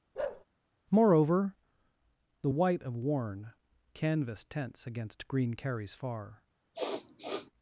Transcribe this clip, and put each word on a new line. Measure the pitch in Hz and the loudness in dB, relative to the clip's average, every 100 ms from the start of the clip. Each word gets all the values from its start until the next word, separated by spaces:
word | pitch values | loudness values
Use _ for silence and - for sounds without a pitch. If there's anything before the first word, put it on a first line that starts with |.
| _ - - - _ _ _ _ _ | _ -6 -6 -6 _ _ _ _ _
Moreover, | 202 226 160 151 180 196 - _ _ _ _ _ _ _ _ | 6 8 8 6 2 0 -6 _ _ _ _ _ _ _ _
the | 143 | 0
white | 139 180 180 | 2 2 2
of | 131 | -2
worn | 120 127 147 113 98 110 _ _ _ _ | -4 0 0 -2 -6 -12 _ _ _ _
canvas | - 156 156 123 107 - | -4 0 0 -2 -6 -8
tents | 151 127 - 127 | -6 -6 -8 -10
against | 117 110 - - | -8 -8 -10 -4
green | 135 120 | 0 0
carries | 113 139 120 101 | -2 -4 -4 -8
far. | - 131 113 101 107 _ _ _ - - - - - - - - _ | -8 -8 -8 -10 -18 _ _ _ -6 -6 -6 -10 -16 -10 -10 -10 _